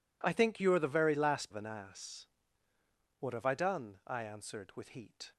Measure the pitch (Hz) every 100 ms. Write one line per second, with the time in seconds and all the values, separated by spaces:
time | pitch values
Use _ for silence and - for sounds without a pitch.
0 | _ _ 180 165 226 208 190 180 147 156
1 | 156 147 147 143 - 104 107 107 98 98
2 | - - - _ _ _ _ _ _ _
3 | _ _ 131 117 131 131 180 185 110 101
4 | - 123 110 104 - 113 95 - 110 135
5 | 101 _ -